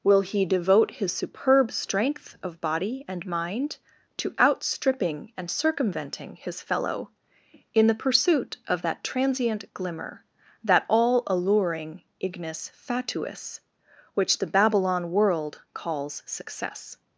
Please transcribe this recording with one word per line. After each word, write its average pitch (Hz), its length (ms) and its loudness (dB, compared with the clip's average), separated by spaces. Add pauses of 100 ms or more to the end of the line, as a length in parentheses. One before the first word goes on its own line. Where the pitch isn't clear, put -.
Will 196 180 8
he 196 240 0
devote 185 460 4
his 180 200 -4
superb 262 600 2
strength - 720 -4
of 165 180 -8
body 185 480 -2
and 180 180 -6
mind 180 520 -4 (400)
to - 200 -6
outstripping 240 1000 0
and 175 140 -8
circumventing 170 880 -2
his - 240 -10
fellow - 500 -4 (640)
in 220 120 6
the 220 80 4
pursuit 269 640 0 (100)
of 170 160 -2
that 165 200 -4
transient 254 720 -2
glimmer, 175 520 -8 (380)
that 190 260 4
all 233 380 4
alluring 180 760 0 (180)
ignis 175 540 -6
fatuus - 840 -6 (540)
which - 240 2
the 185 80 0
Babylon 185 640 2
world 170 520 0 (100)
calls 147 540 -6
success? - 720 -10 (180)